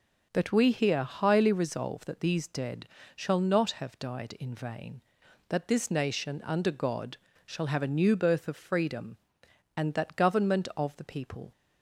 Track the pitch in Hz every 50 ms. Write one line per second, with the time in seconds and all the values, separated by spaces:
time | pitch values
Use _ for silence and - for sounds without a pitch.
0 | _ _ _ _ _ _ - 180 175 - 202 214 247 254 226 - 220 208 165 139
1 | 131 131 - - 190 202 208 214 220 220 202 180 175 156 - - 127 127 - -
2 | - - - _ - 170 175 170 151 - - - 127 120 117 113 - _ - -
3 | - - _ - - - 190 180 185 185 196 214 226 - - - 139 123 - _
4 | - 127 123 127 120 120 - - 135 127 120 - 131 120 113 - - 117 127 127
5 | _ _ _ _ _ - - _ _ _ 175 175 - - 240 240 - - 180 151
6 | 143 143 127 - - 147 143 151 - - 160 170 180 185 151 131 - 127 117 117
7 | 113 123 131 _ _ _ _ _ _ - - - 165 139 147 143 143 135 143 156
8 | 180 208 220 180 180 170 170 160 - - 147 - - - 185 175 165 151 131 117
9 | 117 113 117 _ _ _ _ _ _ _ _ _ _ _ _ - 156 151 147 156
10 | 156 - - - 180 185 180 220 202 196 190 190 180 - - - 147 143 - -
11 | 156 - - 147 127 _ - 127 - - _ _ _ _ _ _